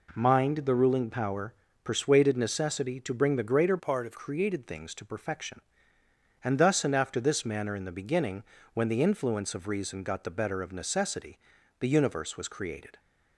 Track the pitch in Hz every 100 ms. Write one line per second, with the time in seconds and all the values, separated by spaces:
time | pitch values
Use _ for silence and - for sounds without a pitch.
0 | - - 123 131 135 151 135 123 127 131
1 | 117 123 104 98 104 _ _ _ - 113
2 | - 139 143 123 113 - 151 - 127 127
3 | - 120 143 135 110 135 180 180 - 131
4 | 117 - - 147 202 170 120 80 80 -
5 | 107 110 - 151 - - _ _ _ _
6 | _ _ _ _ 127 135 175 190 151 139
7 | 131 127 131 156 117 107 104 101 92 90
8 | 98 170 123 95 - - - - 113 113
9 | 170 208 131 104 98 98 95 101 92 98
10 | 92 95 - 87 107 95 90 92 82 190
11 | 196 - 78 - _ _ _ _ 127 151
12 | 131 80 78 - 90 - 92 67 - -
13 | _ _ _